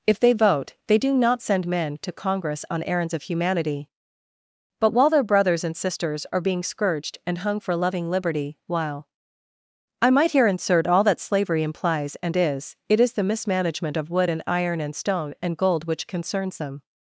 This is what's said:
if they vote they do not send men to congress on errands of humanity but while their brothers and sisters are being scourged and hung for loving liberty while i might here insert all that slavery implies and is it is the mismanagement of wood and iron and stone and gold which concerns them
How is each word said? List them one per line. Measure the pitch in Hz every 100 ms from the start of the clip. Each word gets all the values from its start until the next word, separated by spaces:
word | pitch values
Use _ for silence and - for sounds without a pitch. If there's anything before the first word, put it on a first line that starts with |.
| -
if | 208
they | 240
vote | 226 214 147 - _ -
they | 214
do | 269
not | 269 240 247
send | - 190 175
men | 175 156 147
to | -
congress | - 196 190 165 151 -
on | 165
errands | - 180 170
of | 156
humanity | - 165 175 185 156 143 143 _ _ _ _ _ _ _ _ _
but | 220
while | 220 294
their | 302
brothers | 226 202 190 170
and | 165 165
sisters | 190 - 160 151 -
are | 185
being | 175 180
scourged | 175 - 202 156 - - -
and | 170
hung | 196 208
for | -
loving | 170 180 180 170
liberty | 185 180 151 143 -
while | - 175 156 143 - _ _ _ _ _ _ _ _ _
i | 254
might | 262 330
here | 277 226
insert | 180 - 175 165
all | 180
that | 214 160
slavery | - 202 202 160
implies | 156 156 175 156 143 -
and | 175 180
is | 170 139 - - _
it | 214
is | 240
the | - 190
mismanagement | 220 - 185 180 160 156 151
of | 156
wood | 180 175
and | 160
iron | - 180 175 165
and | 151
stone | - - 185 151 -
and | 180 165
gold | 190 165
which | 160 160
concerns | - 175 165 196 190 -
them | 143 139 _ _